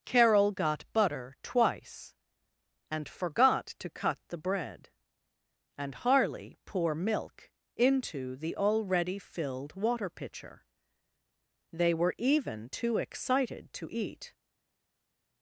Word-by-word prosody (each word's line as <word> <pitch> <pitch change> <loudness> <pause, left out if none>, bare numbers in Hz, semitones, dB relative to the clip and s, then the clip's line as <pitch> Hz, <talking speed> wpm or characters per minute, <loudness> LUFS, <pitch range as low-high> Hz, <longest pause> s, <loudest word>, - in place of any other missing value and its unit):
Carol 220 -4 +6
got 155 -6 -1
butter 135 - +1
twice 240 -2 0 0.8
and 155 -1 -3
forgot 190 - +3
to - - -7
cut - - -2
the 175 - -6
bread, 155 - -4 0.9
and 140 -1 -5
Harley 265 +2 +2
pour 170 -5 -1
milk 210 +7 -3 0.3
into 235 - +1
the 160 +5 -5
already 200 -3 +1
filled 145 -5 -6
water 220 0 0
pitcher. - - -12 1.1
They 170 0 +2
were 175 +2 +1
even 240 - 0
too 235 -2 -1
excited 260 0 -1
to - - -7
eat. - - -6
185 Hz, 105 wpm, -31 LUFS, 155-230 Hz, 1.1 s, Carol